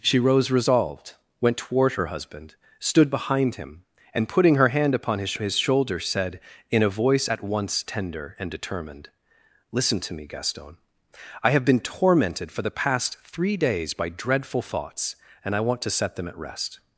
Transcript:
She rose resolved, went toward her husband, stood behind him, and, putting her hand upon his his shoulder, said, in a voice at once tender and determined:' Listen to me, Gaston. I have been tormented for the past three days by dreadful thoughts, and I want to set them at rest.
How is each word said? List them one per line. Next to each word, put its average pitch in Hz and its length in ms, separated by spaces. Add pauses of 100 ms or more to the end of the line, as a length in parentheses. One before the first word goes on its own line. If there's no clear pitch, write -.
She - 140
rose 131 320
resolved, 117 640 (280)
went 120 160
toward 131 360
her 87 140
husband, 78 480 (240)
stood 151 320
behind 135 440
him, 78 280 (320)
and, 113 120
putting 175 280
her 135 140
hand 139 260
upon 110 240
his 98 160
his 101 200
shoulder, 131 440
said, 90 400 (320)
in 113 100
a 107 80
voice 123 400
at 113 160
once 101 400
tender 85 560
and 95 100
determined:' 78 600 (640)
Listen 117 260
to - 140
me, 78 120
Gaston. 71 520 (680)
I 117 80
have 135 140
been 127 160
tormented 120 680
for - 120
the 101 100
past - 540
three 190 320
days 101 360
by 85 140
dreadful 127 540
thoughts, - 560 (260)
and 98 100
I 104 60
want 120 220
to - 80
set - 260
them 87 140
at - 80
rest. - 420 (180)